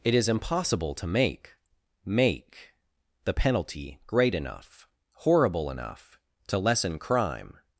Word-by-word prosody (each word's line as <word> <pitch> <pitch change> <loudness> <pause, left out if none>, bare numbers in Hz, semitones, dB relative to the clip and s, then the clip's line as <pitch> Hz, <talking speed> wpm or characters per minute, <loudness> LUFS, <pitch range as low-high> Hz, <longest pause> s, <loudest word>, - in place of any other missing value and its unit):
It 115 +1 +3
is 120 -2 +4
impossible 110 - -1
to - - -8
make - - 0 0.5
make 120 +6 0 0.5
the - - -1
penalty 70 -1 -2
great 125 +2 +3
enough, 70 -7 -9 0.3
horrible 90 - +3
enough 65 -2 -12 0.3
to 100 - 0
lessen 95 -5 +1
crime. 120 +2 -2
110 Hz, 115 wpm, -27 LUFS, 80-125 Hz, 0.5 s, is